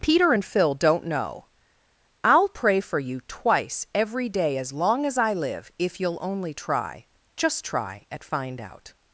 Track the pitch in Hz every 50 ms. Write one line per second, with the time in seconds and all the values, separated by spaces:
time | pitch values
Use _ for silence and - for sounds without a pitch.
0 | - - 311 339 359 339 262 208 190 - - 214 175 151 139 139 - 156 160 170
1 | - 170 156 135 110 76 55 - - _ _ _ _ _ _ _ _ _ _ _
2 | _ _ _ _ - 220 262 320 392 392 _ - - 214 190 190 - - - 151
3 | 135 127 127 127 _ - - - - 240 196 143 104 117 - - - _ - 196
4 | 220 214 226 254 247 233 190 196 170 151 139 131 131 131 135 147 170 196 233 269
5 | 294 285 254 262 226 220 208 180 151 127 101 82 - - _ - 175 180 - -
6 | 185 175 170 - - 185 196 196 185 165 147 - - - 147 123 101 80 - -
7 | - _ _ _ _ _ _ - - 320 - - - - - 127 107 98 98 104
8 | _ _ - - - - 156 139 131 131 127 123 110 92 - - _ - _ _
9 | _ _